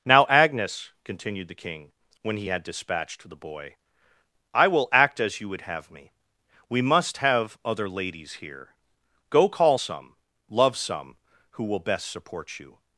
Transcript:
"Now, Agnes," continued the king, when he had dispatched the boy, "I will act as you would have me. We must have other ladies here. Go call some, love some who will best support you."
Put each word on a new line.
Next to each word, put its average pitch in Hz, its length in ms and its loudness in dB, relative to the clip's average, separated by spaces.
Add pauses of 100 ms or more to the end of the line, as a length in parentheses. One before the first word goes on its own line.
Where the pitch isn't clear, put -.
"Now, 135 240 8
Agnes," 139 600 2 (140)
continued 95 440 -8
the 87 80 -16
king, 76 360 -14 (320)
when 110 140 -4
he 101 120 -8
had 90 160 -4
dispatched - 680 -8
the 82 100 -18
boy, 76 400 -14 (760)
"I 147 140 6
will 160 260 2
act 135 260 4
as 107 220 -2
you 104 80 -10
would 95 140 -10
have 82 260 -10
me. 71 240 -20 (560)
We 123 140 0
must 156 340 2
have 123 480 0
other 107 240 -4
ladies 90 440 -8
here. 69 440 -18 (540)
Go 170 180 6
call 151 300 4
some, 71 400 -10 (320)
love 120 280 4
some 69 400 -8 (340)
who - 120 -10
will 104 160 -2
best 92 320 -4
support - 480 -14
you." 69 220 -20 (180)